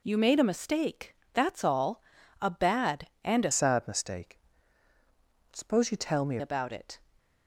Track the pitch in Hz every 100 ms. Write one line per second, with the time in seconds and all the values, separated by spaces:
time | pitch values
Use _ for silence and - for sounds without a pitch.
0 | - 214 220 285 233 170 - 311 294 -
1 | - _ _ - 311 - 175 131 139 233
2 | _ - - _ 196 175 180 233 220 147
3 | - _ - 233 185 - 139 120 - 101
4 | - 90 85 - _ _ _ _ _ _
5 | _ _ _ _ _ - - 220 233 202
6 | - 147 143 120 143 139 127 113 - -
7 | _ _ _ _